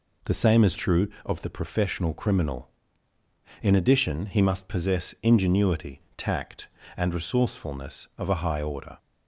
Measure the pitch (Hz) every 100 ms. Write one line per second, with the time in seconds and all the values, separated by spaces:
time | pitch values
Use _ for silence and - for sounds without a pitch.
0 | _ _ - 98 113 117 104 - - 85
1 | 101 - - 85 - - 82 - 98 -
2 | 82 76 107 98 76 65 - _ _ _
3 | _ _ _ _ _ - 104 98 92 131
4 | - 73 98 107 98 95 - 92 90 90
5 | - - 113 113 92 95 101 80 73 69
6 | _ - - 80 - - - _ - -
7 | 90 87 - 123 123 - 80 71 69 -
8 | - - 90 87 82 76 76 71 - -
9 | _ _